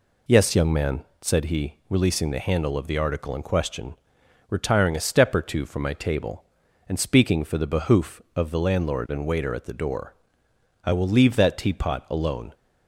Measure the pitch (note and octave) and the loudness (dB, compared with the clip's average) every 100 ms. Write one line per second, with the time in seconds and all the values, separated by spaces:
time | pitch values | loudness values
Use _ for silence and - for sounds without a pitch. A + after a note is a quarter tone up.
0 | _ _ - A#2 - F#2+ D#2+ D2+ C#2+ C2 | _ _ 6 6 6 2 4 2 0 -4
1 | - _ - E2+ D2+ D#2+ C#2+ _ _ F#2+ | -8 _ -2 -2 0 -4 -4 _ _ 0
2 | F#2 - D#2 C2+ - F2+ D2 C#2 C#2 D2+ | 2 0 -4 -4 -2 -2 -2 -4 -4 -4
3 | D2+ C#2+ C#2+ C2+ - F2+ - - B1 - | -2 -4 -8 -10 -2 -2 -2 -10 -14 -16
4 | _ _ _ _ _ G2+ - A2 F#2 D#2 | _ _ _ _ _ -6 0 2 2 0
5 | - - B2+ F2 - D#2+ C2+ D2+ C#2+ C#2+ | 0 2 4 2 -2 -6 -6 -6 -6 -6
6 | - D2+ A1+ - _ _ _ _ - F#2+ | -4 -4 -6 -12 _ _ _ _ -10 -6
7 | - C3 A#2+ E2 D2 D#2+ D2+ D#2 - G#2+ | 4 4 4 0 0 -4 -2 -2 2 2
8 | D#2 - _ - D#2+ E2 F2+ F#2+ D#2 C2+ | 2 -16 _ -6 -4 -2 0 0 -2 -4
9 | A#1+ C#2+ D2 E2 C2+ A#1+ - B1 C#2+ A#1 | -6 -6 -2 -2 -2 -6 -10 -8 -6 -6
10 | G1+ _ _ _ _ _ _ _ F2 F2+ | -10 _ _ _ _ _ _ _ -2 0
11 | F#2 A2+ B2+ A#2 F#2 - G2+ F2 - C2 | 2 4 4 6 2 2 -4 -2 -4 -4
12 | _ D#2+ D#2 B1 A1+ - _ _ | _ -4 -2 -4 -10 -18 _ _